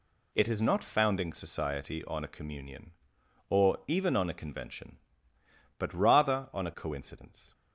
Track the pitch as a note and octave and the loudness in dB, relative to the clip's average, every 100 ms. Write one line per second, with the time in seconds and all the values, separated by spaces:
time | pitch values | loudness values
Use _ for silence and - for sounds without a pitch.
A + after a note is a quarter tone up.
0 | _ _ _ - G#2+ G#2+ A2+ G3+ - - | _ _ _ 0 2 2 2 2 0 2
1 | G#2+ F#2+ E2+ - E2+ - D2 C#2+ - D#2+ | 4 2 -2 -2 -2 0 0 -2 -4 -6
2 | - D#2+ D2+ - D2+ C#2+ C2+ B1+ E2 _ | -4 -6 -6 -8 -8 -6 -8 -12 -14 _
3 | _ _ _ _ _ G2 G2 - - F3 | _ _ _ _ _ 4 4 2 -2 0
4 | F#3 A#2 F2 D#2+ D2+ C2+ A#1+ - - - | 2 2 0 -2 -6 -6 -8 -10 -14 -18
5 | _ _ _ _ _ _ _ _ E2+ F2 | _ _ _ _ _ _ _ _ -4 4
6 | G#2+ C#3 C#3 C3 C3+ - F2 - D#2+ C#2 | 6 6 4 -2 -4 -4 -4 -4 -6 -6
7 | - D#2 - - - _ _ | -8 -14 -16 -18 -20 _ _